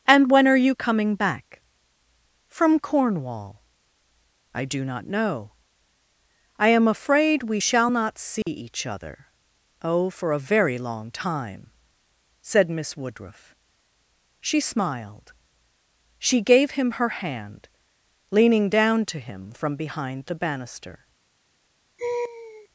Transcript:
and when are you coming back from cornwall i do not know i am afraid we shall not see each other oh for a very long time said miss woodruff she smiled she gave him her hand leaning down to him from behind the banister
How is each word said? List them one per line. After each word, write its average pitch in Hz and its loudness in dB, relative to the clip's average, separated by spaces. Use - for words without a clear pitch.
and 277 8
when 269 8
are 262 6
you 262 4
coming 214 0
back 185 -4
from 320 2
cornwall 131 -2
i 127 -4
do 135 -6
not 127 -6
know 156 -4
i 208 4
am 226 6
afraid 294 2
we 220 -2
shall 233 2
not 226 -2
see - -6
each 113 -10
other 95 -10
oh 175 0
for 170 -4
a 147 0
very 139 0
long 113 -8
time 135 -8
said 190 2
miss 160 -6
woodruff 120 -12
she - -2
smiled 123 -6
she 247 0
gave 254 6
him 254 -2
her 240 -2
hand 110 -10
leaning 214 4
down 214 2
to 156 -10
him 104 -14
from 147 -4
behind 135 -8
the 175 -8
banister 135 -10